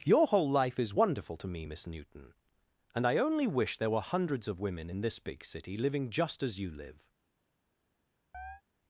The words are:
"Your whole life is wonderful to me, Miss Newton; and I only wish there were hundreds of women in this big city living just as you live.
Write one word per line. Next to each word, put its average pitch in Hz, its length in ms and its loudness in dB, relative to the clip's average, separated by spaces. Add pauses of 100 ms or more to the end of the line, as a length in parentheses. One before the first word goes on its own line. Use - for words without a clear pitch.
"Your 214 220 8
whole 185 240 4
life 131 300 2
is 104 160 0
wonderful 104 440 2
to 95 100 -8
me, 85 180 -4
Miss 78 240 -8
Newton; 73 480 -12 (580)
and 120 140 0
I 135 100 2
only 294 300 0
wish 127 300 0
there 110 120 0
were 110 120 2
hundreds 151 460 -2
of 92 120 -4
women 87 320 -4
in 92 100 -4
this 110 220 -2
big - 240 -10
city 90 320 -8
living 139 320 -2
just 151 340 -2
as 104 160 -4
you 95 100 -2
live. 73 380 -12 (1800)